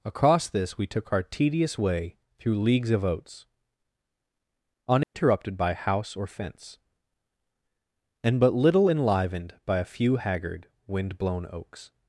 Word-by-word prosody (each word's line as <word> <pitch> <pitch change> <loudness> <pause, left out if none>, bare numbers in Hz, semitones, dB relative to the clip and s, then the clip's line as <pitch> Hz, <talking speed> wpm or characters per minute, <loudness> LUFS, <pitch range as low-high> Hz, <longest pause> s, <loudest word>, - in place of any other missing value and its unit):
Across 155 +3 +3
this 95 -3 -3
we 100 - -3
took 110 +2 -6
our 95 -2 +2
tedious 150 - 0
way 90 -5 -2 0.2
through 105 -3 -1
leagues 120 0 +3
of 110 -3 +2
oats 90 -4 -5 1.4
uninterrupted 125 -6 +1
by 90 -1 -1
house 95 +1 -3
or 100 - -5
fence, 95 - -12 1.4
and 120 +2 +2
but 125 -1 +6
little 170 +9 +6
enlivened 95 - 0
by 95 -2 0
a 90 - -1
few 120 +7 0
haggard, 90 -5 -5 0.2
wind 95 -1 -5
blown 90 -2 -3
oaks. 85 -2 -15
100 Hz, 135 wpm, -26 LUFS, 90-125 Hz, 1.4 s, but